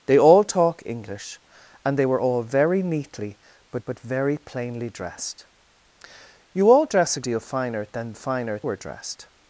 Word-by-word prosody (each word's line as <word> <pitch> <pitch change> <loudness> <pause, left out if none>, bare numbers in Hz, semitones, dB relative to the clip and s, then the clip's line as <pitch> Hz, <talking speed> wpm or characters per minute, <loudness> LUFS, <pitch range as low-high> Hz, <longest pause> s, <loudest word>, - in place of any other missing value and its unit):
They 135 - +6
all 170 +7 +9
talk 170 -4 +1
English 110 -3 -11 0.4
and 140 +1 -1
they 140 - +3
were 130 0 +1
all 125 -1 0
very 145 +11 +2
neatly 140 - -6 0.3
but 125 -3 -8
but 125 -2 -8
very 135 +4 -2
plainly 120 -3 -8
dressed. 90 -6 -9 1.1
You 195 +5 +5
all 285 +5 +8
dress 180 - +2
a - - -7
deal 120 -3 -3
finer 120 -5 -5
than 115 -2 -8
finer 115 -3 -5
were - - -5
dressed. - - -11
130 Hz, 160 wpm, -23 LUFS, 115-155 Hz, 1.1 s, all